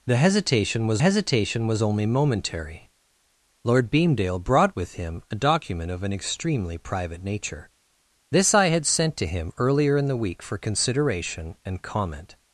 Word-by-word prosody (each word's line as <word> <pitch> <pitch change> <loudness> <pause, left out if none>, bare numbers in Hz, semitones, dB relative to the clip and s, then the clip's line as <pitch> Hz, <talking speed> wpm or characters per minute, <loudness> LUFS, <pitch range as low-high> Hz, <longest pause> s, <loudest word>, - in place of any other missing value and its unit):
The 125 -1 +3
hesitation 130 - +2
was 110 +5 +1
hesitation 130 - +2
was 110 0 0
only 105 -1 0
momentary. 105 - -2 0.7
"Lord 120 -1 +3
Beamdale 130 - +2
brought 135 - +3
with 90 - -7
him 85 -1 -9
a - - -6
document 105 - 0
of 90 +1 -8
an 100 0 -4
extremely 100 - -3
private 90 -1 -7
nature. 100 +2 -7 0.6
This 190 +7 +5
I 200 -3 +7
had 165 -2 +1
sent 160 -1 +2
to - - -2
him 85 0 -6
earlier 140 +3 +3
in 140 - 0
the 135 -2 -1
week 100 -7 -5
for - - -7
consideration 105 - -2
and 95 -1 -8
comment. 90 -5 -6
110 Hz, 160 wpm, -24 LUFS, 90-145 Hz, 0.7 s, I